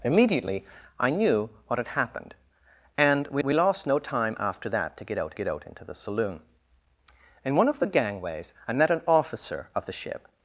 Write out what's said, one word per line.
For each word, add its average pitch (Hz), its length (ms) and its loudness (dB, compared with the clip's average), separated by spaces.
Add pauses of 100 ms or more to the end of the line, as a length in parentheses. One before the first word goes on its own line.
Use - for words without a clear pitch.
Immediately 135 600 2 (340)
I 123 100 4
knew 139 400 2 (180)
what 120 120 -2
had 117 100 -6
happened - 460 -6 (640)
and 143 300 4
we 139 160 -2
we 139 160 0
lost 185 320 2
no 143 140 2
time 113 400 -2
after 101 300 -4
that 98 280 -2
to 101 60 -12
get 101 140 -4
out 80 160 -4
get 98 140 -6
out 76 180 -4
into - 200 -18
the - 100 -12
saloon. 101 460 -4 (1000)
"In 135 120 0
one 214 140 6
of 294 100 -2
the 262 80 0
gangways 98 640 -2 (140)
I 117 60 -4
met 151 180 4
an 160 160 0
officer 135 680 0
of - 100 -2
the 95 80 -8
ship. - 340 -10 (180)